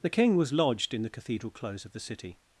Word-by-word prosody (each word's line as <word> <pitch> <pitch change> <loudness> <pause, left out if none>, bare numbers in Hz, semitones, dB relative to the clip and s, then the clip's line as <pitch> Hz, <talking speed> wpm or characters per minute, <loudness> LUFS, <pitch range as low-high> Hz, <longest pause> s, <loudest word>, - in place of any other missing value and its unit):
The 175 - +1
king 225 +3 +6
was 165 -6 +3
lodged 130 -8 +2
in 110 - -2
the 115 - -5
cathedral 110 -1 -6
close 100 -1 -9
of - - -18
the - - -10
city. 90 0 -10
120 Hz, 255 wpm, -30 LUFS, 105-165 Hz, -, king